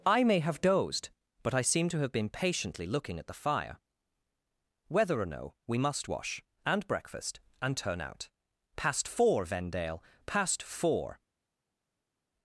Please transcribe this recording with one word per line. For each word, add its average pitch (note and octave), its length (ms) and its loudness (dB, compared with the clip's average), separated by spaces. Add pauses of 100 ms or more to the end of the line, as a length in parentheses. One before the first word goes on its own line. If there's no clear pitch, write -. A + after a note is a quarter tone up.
"I A3 180 6
may G#3+ 160 6
have D3+ 220 0
dozed, D#3 480 2 (340)
but A#2 100 0
I C3 80 2
seem E3+ 280 4
to E3 100 0
have C#3 120 0
been G#2+ 180 0
patiently G#2 580 -2
looking F#2+ 320 -4
at - 80 -12
the - 60 -12
fire. G#2+ 460 -2 (1080)
Whether F3 340 2
or G2 40 0
no, C#2 280 -8 (140)
we A#2 100 0
must C#3+ 320 0
wash, - 340 -6 (240)
and F#3+ 220 0
breakfast, - 540 -6 (200)
and C3 160 -2
turn F2 240 -2
out. - 280 -10 (480)
Past - 300 -2
four, F3+ 380 4
Vendale; F2 580 -4 (240)
past - 340 -2
four!" - 580 -2 (1300)